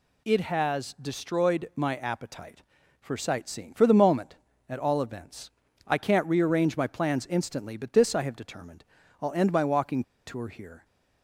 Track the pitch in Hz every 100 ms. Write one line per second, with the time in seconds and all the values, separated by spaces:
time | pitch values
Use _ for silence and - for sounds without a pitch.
0 | _ _ 220 220 - 170 151 143 131 -
1 | 139 - - 170 175 170 - - 143 127
2 | 120 117 123 - 85 - _ _ _ _
3 | - 127 - 127 - - 87 - 226 208
4 | 196 131 101 - _ _ - 131 147 147
5 | 120 104 87 - - _ _ _ - 151
6 | - 196 165 170 165 165 165 151 127 -
7 | 160 139 - 175 - 135 107 113 131 220
8 | 233 165 139 113 113 95 87 85 _ _
9 | _ _ 147 160 190 170 143 143 139 135
10 | 120 _ - 127 117 - 92 82 _ _
11 | _ _